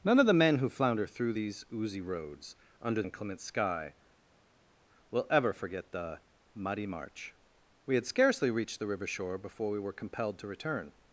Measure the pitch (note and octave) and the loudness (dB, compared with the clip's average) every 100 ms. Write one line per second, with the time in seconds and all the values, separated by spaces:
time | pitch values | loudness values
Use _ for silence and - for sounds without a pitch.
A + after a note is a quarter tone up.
0 | F#3 B3+ A#3 E3+ D#3+ C#3+ B2+ - C3 A2 | 6 6 8 8 8 6 2 2 2 2
1 | G2 - A#2+ A2 G#2 G2 - A2+ G#2+ G2 | -2 -2 -2 0 -4 -8 -10 -6 -4 -4
2 | F2+ F2 D2+ D2 - - _ _ A#2 A2 | -4 -4 -6 -12 -16 -20 _ _ -2 -2
3 | F#2+ - G#2 F#2+ - - G2+ E2+ D2+ - | -2 -6 -10 -10 -6 -2 0 -2 -6 -14
4 | _ _ _ _ _ _ _ _ _ _ | _ _ _ _ _ _ _ _ _ _
5 | _ A#2+ - D3+ A#2+ - F#2 F2+ - F2+ | _ -4 2 2 2 -2 -6 -8 -8 -8
6 | E2+ D#2 _ _ _ G#2+ F#2+ G#2 G#2 E2 | -8 -10 _ _ _ -8 -4 -4 -4 -6
7 | C#2 - - _ _ _ _ _ - B2+ | -10 -14 -16 _ _ _ _ _ 0 2
8 | - - C4+ A#3+ C3 A2+ A2 - G#2 G2 | 2 4 4 4 2 2 -2 -4 -4 -2
9 | G2 - F#2 F#2+ G2+ - G#2+ G#2 G2+ - | -4 -4 -4 -6 -8 -4 -2 -2 -4 -8
10 | G#2+ - A2 F#2+ G2+ F#2+ D#3 C3+ D2 _ | -8 -4 -4 -4 -10 -8 -6 -6 -6 _
11 | _ | _